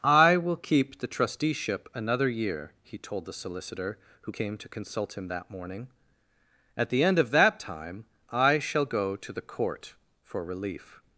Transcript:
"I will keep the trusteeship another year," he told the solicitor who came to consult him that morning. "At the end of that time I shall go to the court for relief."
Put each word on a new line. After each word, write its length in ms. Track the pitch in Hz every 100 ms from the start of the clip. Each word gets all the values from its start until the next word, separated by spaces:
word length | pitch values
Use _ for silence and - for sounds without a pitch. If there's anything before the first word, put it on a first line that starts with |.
"I 320 | 139 151 165
will 200 | 180 170
keep 440 | 170 - 151 135 -
the 80 | -
trusteeship 800 | - 120 - 156 147 - 95 -
another 340 | 123 110 123 135
year," 460 | 113 107 78 76 _
he 160 | - 104
told 280 | - 101
the 80 | 85
solicitor 680 | - 95 90 - - 95 107 _ _
who 120 | -
came 300 | - 104 104
to 100 | -
consult 480 | - 101 - 104 -
him 120 | 92
that 260 | 90 -
morning. 360 | 95 90 98 127 _ _ _ _ _ _ _ _ -
"At 140 | 117
the 140 | 123
end 160 | 175 175
of 100 | 120
that 300 | 143 208 -
time 460 | - 80 80 95 - _ _
I 280 | 123 135 147
shall 280 | - 156 139
go 280 | 110 98
to 180 | 98 -
the 100 | 92
court 520 | - - 104 - - _ _ _
for 240 | _ 101
relief." 560 | 85 92 98 80 - - _